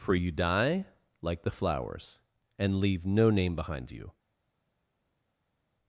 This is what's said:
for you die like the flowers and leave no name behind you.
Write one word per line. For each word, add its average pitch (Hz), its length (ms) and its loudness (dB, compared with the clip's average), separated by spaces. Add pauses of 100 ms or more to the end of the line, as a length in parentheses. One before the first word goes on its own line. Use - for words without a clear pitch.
for 98 140 2
you 90 180 2
die 101 540 0 (360)
like 85 220 -4
the - 80 -4
flowers 64 680 -4 (380)
and 98 180 0
leave 95 300 0
no 110 240 6
name 92 240 2
behind 71 360 -6
you. 55 220 -14 (1800)